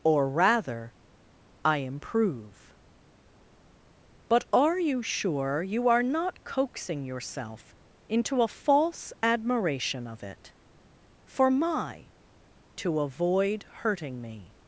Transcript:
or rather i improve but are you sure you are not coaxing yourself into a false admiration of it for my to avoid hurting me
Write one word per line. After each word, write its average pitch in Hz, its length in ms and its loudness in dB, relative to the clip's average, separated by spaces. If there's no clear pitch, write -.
or 147 260 4
rather 147 640 0
i 156 140 4
improve 139 960 -4
but 240 260 2
are 311 260 4
you 277 240 0
sure 143 580 -2
you 220 280 0
are 233 140 4
not 320 400 -2
coaxing 180 600 -4
yourself 127 720 -10
into 233 340 0
a 226 60 4
false - 760 2
admiration 220 840 0
of 113 160 -10
it - 300 -14
for 262 260 2
my 262 600 -2
to 156 240 -2
avoid 180 640 0
hurting 147 380 -4
me 110 340 -12